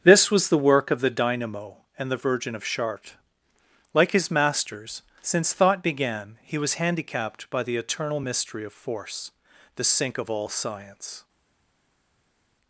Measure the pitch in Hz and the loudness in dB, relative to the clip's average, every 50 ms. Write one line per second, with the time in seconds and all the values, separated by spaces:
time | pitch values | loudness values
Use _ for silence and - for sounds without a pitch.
0 | _ 175 196 196 - - 214 196 - - 175 151 139 139 139 143 139 - 151 123 | _ 10 10 10 8 4 2 0 2 2 2 4 6 6 6 6 4 2 -2 0
1 | 131 131 120 117 120 120 123 123 120 113 104 104 104 101 - _ _ _ _ - | 0 -2 0 0 0 0 0 -2 -6 -8 -8 -10 -12 -14 -18 _ _ _ _ -8
2 | 135 131 131 117 - 135 127 120 - 127 113 104 - - - - 120 113 104 - | -4 -4 -4 -2 0 -2 -2 -2 -4 -8 -8 -8 -8 -6 -4 -4 -4 -6 -6 -10
3 | _ - - _ _ _ _ _ _ _ _ _ _ _ _ _ _ _ - 151 | _ -20 -20 _ _ _ _ _ _ _ _ _ _ _ _ _ _ _ 2 2
4 | 175 175 - 196 165 - 165 151 147 147 143 - - - 110 104 110 110 - - | 4 4 2 0 0 2 2 2 2 2 2 -2 -6 -6 -10 -14 -14 -14 -16 -16
5 | _ _ _ _ - - - 170 160 - - - 185 185 196 185 - 170 147 135 | _ _ _ _ -6 -2 -2 -2 -2 -2 2 4 4 4 4 2 -2 -4 -2 -2
6 | 139 120 110 107 101 104 113 _ _ - - 151 147 139 - - 170 175 175 165 | -4 -4 -4 -6 -10 -12 -18 _ _ -8 -6 -4 -2 -4 -2 -2 -2 -2 -2 -4
7 | 156 - - 127 113 107 - - - _ - 127 120 123 120 117 113 - - - | -6 -6 -6 -6 -6 -6 -8 -12 -14 _ -6 -6 -4 -2 -4 -6 -4 -6 -6 -6
8 | 156 151 151 147 135 127 120 - - - - 110 107 104 - - - 131 117 104 | -4 -4 -4 -6 -6 -4 -6 -6 -6 -6 -8 -10 -10 -12 -14 -12 -8 -8 -8 -8
9 | 92 - - - - - _ _ _ _ _ - _ _ _ - 120 - - - | -8 -12 -12 -12 -14 -16 _ _ _ _ _ -20 _ _ _ -4 -2 -2 0 0
10 | 143 127 123 - 113 113 110 104 104 104 - - - 120 107 98 101 98 101 _ | -2 -4 -4 -6 -6 -4 -4 -4 -4 -6 -6 -6 -6 -8 -8 -10 -16 -20 -18 _
11 | - - - - _ _ _ _ _ _ _ _ _ _ _ _ _ _ _ _ | -16 -16 -16 -18 _ _ _ _ _ _ _ _ _ _ _ _ _ _ _ _
12 | _ _ _ _ _ _ _ _ _ _ _ _ _ | _ _ _ _ _ _ _ _ _ _ _ _ _